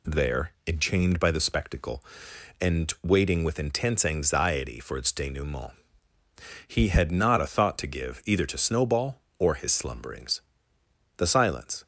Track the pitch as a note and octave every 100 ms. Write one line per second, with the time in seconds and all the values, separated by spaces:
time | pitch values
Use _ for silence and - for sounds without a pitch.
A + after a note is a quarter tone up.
0 | - D2+ C2 B1 D#2+ _ - D#2+ - G2
1 | F2+ F2 E2+ D#2 - D#2 - - - B1
2 | - - - - - - F#2 E2 D#2+ -
3 | E2+ G2 F#2+ E2+ D#2+ - D2+ - A#2+ A2+
4 | D#2 D2+ C#2+ C#2+ F2 D2 C2 A#1 - C2+
5 | C2+ - C#2 C2+ D2 C#2 B1 - _ _
6 | _ _ _ - - - - - A2 F2+
7 | E2 F2 A2 A2+ C#2+ - G2+ - C#2+ C2+
8 | B1+ B1+ - G2 D2+ - - A2+ A2+ A#2
9 | C3+ C3+ _ _ F2+ D2 - - C2 A#1
10 | A#1+ A#1 A#1+ - _ _ _ _ _ _
11 | _ - F2 C3 A2+ B1+ - -